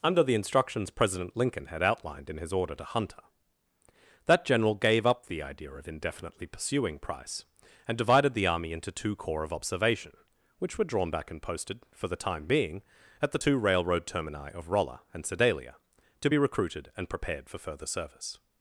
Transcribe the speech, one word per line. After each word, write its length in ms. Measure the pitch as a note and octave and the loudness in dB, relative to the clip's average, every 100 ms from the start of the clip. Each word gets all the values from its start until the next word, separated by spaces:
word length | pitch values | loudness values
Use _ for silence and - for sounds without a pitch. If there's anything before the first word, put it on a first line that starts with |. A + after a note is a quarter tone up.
Under 200 | - F3 | 4 4
the 100 | C3+ | 4
instructions 560 | A2+ G2 C3+ - A#2+ F#2 | 2 4 2 2 -4 -6
President 480 | - G#2+ F#2 F2+ A#2 | 2 2 2 -6 0
Lincoln 300 | B2 - D2+ | -2 -2 -10
had 160 | D#2+ | 0
outlined 460 | F#2 A2+ E2 C#2+ C#2+ | 2 2 -4 -12 -10
in 100 | D#2 | -8
his 120 | E2 | -2
order 220 | F#2 E2+ | -2 -2
to 100 | E2 | -6
Hunter, 380 | - A2+ G2 - _ _ _ _ _ _ _ _ _ _ | -4 -2 -2 -8 _ _ _ _ _ _ _ _ _ _
that 200 | - E3+ | 2 4
general 300 | - A#2+ A2 | 4 4 4
gave 300 | G2+ G#2+ A2+ | 4 4 4
up 220 | A#2 B2 - | 4 0 -2
the 160 | D#2+ | -8
idea 280 | C#2+ C#2+ D2 | -8 -10 -12
of 160 | C#2 D#2 | -12 -12
indefinitely 600 | D#2 E2 - E2+ _ F2 | -6 -6 -6 -14 _ -14
pursuing 520 | - - C#3 G#2 - | -8 -2 0 -2 -4
Price, 460 | - C#2+ - - - _ - - - | -8 -10 -10 -12 -12 _ -20 -14 -6
and 100 | A#2 | 0
divided 360 | A#2 C3 C#3+ | 6 8 6
the 140 | A2+ F#2 | 4 2
army 240 | E2+ E2 | 2 -2
into 200 | E2 - | -6 -6
two 240 | - G#2+ | -4 -4
corps 280 | G#2 - D#2 | -2 -4 -2
of 100 | D#2 | -2
observation, 580 | D#2+ - F#2 A2 A#2 - - _ _ _ _ | -4 -4 2 2 2 -4 -20 _ _ _ _
which 180 | F3+ - | -8 -4
were 80 | |
drawn 240 | F3+ A2 E2+ | 0 0 0
back 220 | D#2 - | -2 -6
and 100 | D#2 | -10
posted, 400 | - E2 - G#2+ _ | -6 -6 -8 -12 _
for 160 | - F#2 | -8 -6
the 80 | |
time 300 | F2 - E2 | -4 -4 -4
being, 380 | D#2 D3 F2+ F2+ _ _ - - | 0 0 0 -6 _ _ -20 -4
at 120 | C#3+ | -2
the 80 | D3 | 0
two 180 | D3 C3+ | 2 4
railroad 500 | G#2 F#2 F2 F2 - | 4 4 4 0 0
termini 440 | F2+ D#2 D2 C#2+ | -6 -6 -8 -12
of 140 | F2 E2 | -12 0
Rolla 340 | G2+ C#2+ B1 _ | 0 0 -6 _
and 120 | E2+ - | -12 -8
Sedalia, 500 | - A#2+ D#2 B1 - _ _ _ _ | 2 2 2 -6 -20 _ _ _ _
to 100 | C#3+ | 0
be 100 | D3+ | 2
recruited 520 | C#3+ - F2+ D#2+ C#2+ - | 2 0 -2 -4 -12 -12
and 120 | F2+ | -8
prepared 380 | F#2 - D2 D2 | -6 -4 -6 -8
for 120 | - | -12
further 280 | - D2 - | -12 -10 -6
service. 520 | F#2+ D2+ - - - _ _ | -6 -8 -12 -14 -14 _ _